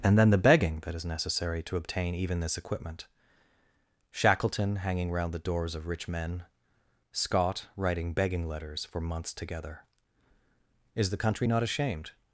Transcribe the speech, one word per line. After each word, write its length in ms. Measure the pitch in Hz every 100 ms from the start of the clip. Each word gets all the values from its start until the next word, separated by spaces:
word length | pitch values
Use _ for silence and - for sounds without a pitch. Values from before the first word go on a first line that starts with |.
And 140 | 98 107
then 140 | 110
the 60 | 98
begging 420 | 120 160 90 80
that 140 | 82
is 100 | 82
necessary 560 | 85 80 90 - 85 82
to 120 | - 90
obtain 380 | 80 92 90
even 240 | 87 90 87
this 180 | 82 -
equipment. 500 | - - 80 80 - _ _ _ _ _ _ _ _ _ _
Shackleton 640 | - 110 95 113 - 101 101
hanging 340 | 95 90 87
round 220 | 87 85
the 60 | 82
doors 360 | 92 85 82
of 120 | 80 82
rich 200 | 85 -
men! 360 | 85 82 87 - _ _ _ _ _ _
Scott 560 | - - 98 90 - -
writing 380 | - 95 85 85
begging 340 | 82 95 90 82
letters 380 | 78 76 76
for 140 | - 87
months 340 | 82 82 80
together! 520 | - - 82 78 82 _ _ _ _ _ _ _ _ _ _ _
Is 140 | - 98
the 80 | 101
country 300 | 110 107
not 180 | 120 117
ashamed? 480 | 117 - 143 80 78 - _